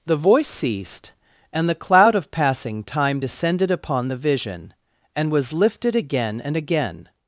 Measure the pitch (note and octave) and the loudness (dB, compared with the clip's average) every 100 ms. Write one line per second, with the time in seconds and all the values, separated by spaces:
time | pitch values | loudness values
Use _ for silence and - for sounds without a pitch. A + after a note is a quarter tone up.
0 | - D#3 E3+ B3+ D4+ - C3+ G2 F#2 - | 0 2 4 4 2 -4 -4 -4 -8 -16
1 | - _ _ _ _ D#3 E3 E3 - F#3 | -20 _ _ _ _ -4 -2 -4 4 8
2 | A3 G#3+ - - C#3+ C3 A#2+ G#2+ G#2 D3+ | 8 4 -4 0 0 0 -6 -8 -6 -2
3 | C#3 C#3 C3 - E3 F3 F#3 F3 - C3+ | 0 0 -4 -2 -2 0 0 -2 -2 -2
4 | B2+ B2+ D3 C#3 G#2+ F2 E2+ _ _ _ | -2 -2 0 0 -4 -10 -14 _ _ _
5 | _ - D#3 D3+ B2 D#3 G#3+ - A#3+ A#3 | _ -4 0 0 0 2 0 2 -2 -2
6 | C#3+ C3+ A2+ A2 C#3 D#3+ D3 D#3+ A2+ E2+ | -2 -2 -2 -4 -4 -4 -2 -2 -2 -6
7 | E2 _ | -18 _